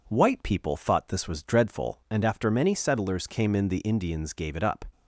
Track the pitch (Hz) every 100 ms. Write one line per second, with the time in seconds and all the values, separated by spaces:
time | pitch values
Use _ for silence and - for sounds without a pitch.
0 | - 107 214 262 - 98 78 73 - 92
1 | - 92 - 78 - 117 113 - 60 -
2 | _ 107 110 - 110 113 180 202 - 127
3 | 95 92 - - 104 101 98 92 107 110
4 | 87 80 78 - 78 78 107 - - _